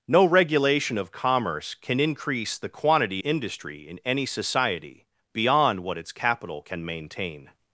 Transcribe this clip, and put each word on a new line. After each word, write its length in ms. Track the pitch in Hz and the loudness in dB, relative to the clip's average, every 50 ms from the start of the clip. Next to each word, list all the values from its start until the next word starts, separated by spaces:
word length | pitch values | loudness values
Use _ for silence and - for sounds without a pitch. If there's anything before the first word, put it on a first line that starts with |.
| _ | _
No 180 | - 135 180 196 | 6 6 6 6
regulation 720 | 170 170 185 180 147 156 147 139 139 143 143 - - 117 | 8 6 6 6 6 4 4 4 4 4 2 0 -2 -2
of 140 | 104 95 87 | -2 -4 -4
commerce 640 | - - - 127 131 127 113 90 78 76 - - - | -8 -2 0 2 2 2 2 0 -4 -6 -8 -10 -14
can 240 | _ - - 127 131 | _ -6 -2 0 2
increase 580 | 147 160 147 - - 147 135 120 107 - - | 2 0 0 -4 -6 -4 -4 -4 -4 -6 -6
the 120 | - - 101 | -8 -8 -10
quantity 540 | - - - 147 160 151 123 98 95 95 | -8 -2 2 4 4 4 2 0 -2 -4
industry 680 | - 143 156 156 120 92 - - - 76 76 73 73 | -2 -2 -2 -2 -4 -6 -8 -10 -12 -14 -14 -14 -14
in 120 | 78 87 - _ | -16 -16 -8 _
any 220 | 127 131 139 135 | -2 -2 -2 -2
society 800 | - - 110 104 - - 135 127 117 90 82 76 71 64 - _ _ _ _ _ _ _ | -4 -4 -6 -6 -2 0 0 0 0 -2 -4 -8 -14 -18 -20 _ _ _ _ _ _ _
beyond 480 | 113 110 120 139 151 147 127 104 92 | 0 2 4 4 4 4 4 2 0
what 180 | 87 92 85 82 | -4 -6 -6 -6
its 140 | 82 - - | -8 -12 -10
capital 500 | - - 120 120 - - 87 78 76 - | -2 -2 -2 0 -2 -6 -10 -10 -10 -8
can 220 | - 92 87 82 | -8 -8 -8 -6
maintain. 680 | 85 82 80 78 76 - - 98 87 78 71 69 - _ _ _ _ | -8 -8 -10 -10 -12 -8 -8 -8 -8 -8 -12 -18 -20 _ _ _ _